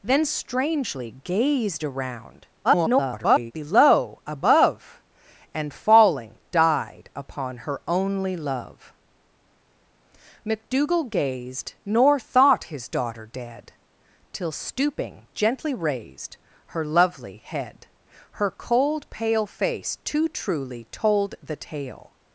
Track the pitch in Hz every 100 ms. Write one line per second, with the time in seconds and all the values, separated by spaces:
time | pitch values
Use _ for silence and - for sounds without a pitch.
0 | 202 277 311 - - 247 294 320 247 135
1 | 117 127 - 185 277 277 214 160 147 131
2 | 131 120 98 65 - _ 220 175 170 254
3 | 139 107 143 247 117 156 147 202 294 175
4 | 113 110 - 151 180 311 220 107 - -
5 | _ _ _ - _ 156 151 - - 220
6 | 214 139 110 - _ 170 165 147 110 98
7 | - - 135 - 131 123 151 139 - 180
8 | 196 196 190 180 147 131 98 - - _
9 | _ _ _ _ _ _ _ _ _ _
10 | _ _ - - 208 220 _ 262 294 349
11 | 262 190 139 131 123 131 - _ 196 226
12 | 269 285 - 254 277 247 - 143 - 151
13 | 120 113 110 127 120 117 - _ _ _
14 | _ _ _ - 170 - - - 294 -
15 | 117 80 - - 208 262 311 233 165 131
16 | 82 67 - - _ _ _ 165 151 160
17 | 180 147 113 101 - 156 117 - - _
18 | _ - - - 202 - - 240 285 302
19 | - - 226 220 208 - 180 110 92 -
20 | - 294 320 - - 156 131 120 117 -
21 | 220 208 202 - 147 151 - 151 135 -
22 | - _ _